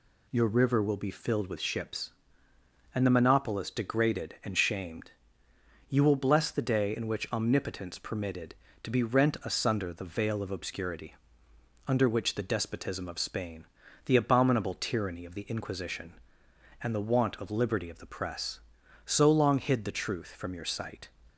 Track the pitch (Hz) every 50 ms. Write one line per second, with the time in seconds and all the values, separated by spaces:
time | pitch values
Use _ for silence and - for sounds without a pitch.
0 | _ _ _ _ _ _ - 117 117 107 104 120 127 120 123 110 101 104 104 95
1 | - 98 - - - - 113 104 101 92 90 80 - - - 101 85 - - -
2 | - - _ _ _ _ _ _ _ _ _ _ _ _ _ _ _ _ _ 127
3 | 131 127 127 123 120 127 135 135 - 117 104 98 90 - - - 98 - - 110
4 | 113 117 104 92 80 78 - - - 110 92 - - - 113 98 95 85 82 82
5 | - - - _ _ _ _ _ _ _ _ _ _ _ _ _ _ _ 139 139
6 | 143 151 143 135 135 131 147 156 156 - - - 120 123 113 107 104 101 110 123
7 | 113 110 110 107 - - - 113 110 117 127 143 - - - - 98 90 - -
8 | - - - 107 104 98 90 90 82 82 - - _ _ _ _ - 110 113 127
9 | 120 113 120 135 139 151 - - - 110 - - - 120 110 104 95 90 85 -
10 | 98 87 - 117 107 107 107 104 98 92 98 85 - - - - 92 90 85 82
11 | 80 80 - _ _ _ _ _ _ _ - - _ _ _ _ _ - 131 123
12 | 135 120 107 117 104 - - - 95 - 113 104 - - - - - 95 92 92
13 | 92 90 82 - - - - 101 90 85 82 80 82 _ _ _ - - - -
14 | _ - 131 120 110 - 131 123 127 127 123 113 92 98 90 - - - - 117
15 | 101 95 87 85 87 85 85 101 98 - 117 113 - - 98 90 90 85 - -
16 | 85 82 - - - _ _ _ _ _ _ _ - - - - - 120 113 104
17 | 104 110 120 123 117 104 - - 101 95 104 107 120 110 113 98 87 82 82 -
18 | - - - - 98 82 - - - - - - - - - _ _ _ - -
19 | _ - - - 151 151 156 156 147 143 139 131 - - 135 120 101 104 - -
20 | - - 101 85 82 - - - - 92 92 85 80 - - - 87 - - -
21 | - - _ _ - - _